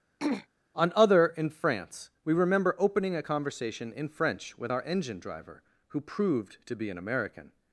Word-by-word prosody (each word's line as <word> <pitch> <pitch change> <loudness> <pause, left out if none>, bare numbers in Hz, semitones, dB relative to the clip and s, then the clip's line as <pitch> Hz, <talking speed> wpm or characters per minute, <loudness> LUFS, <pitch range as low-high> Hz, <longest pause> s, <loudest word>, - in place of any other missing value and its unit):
On 170 +2 +3
other, 200 -6 +8
in 155 -2 -3
France, 150 - -3 0.2
we 155 - +3
remember 180 +1 +4
opening 200 -2 +2
a 155 - -2
conversation 140 -7 -4
in 145 +6 -6
French 160 +1 -2
with 120 +1 -4
our 125 +1 -1
engine 165 - -3
driver, - - -13 0.2
who 150 - -4
proved 135 - -2
to 120 - -6
be 110 -2 -6
an 90 - -9
American. 110 +9 -4
155 Hz, 165 wpm, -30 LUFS, 120-180 Hz, 0.2 s, other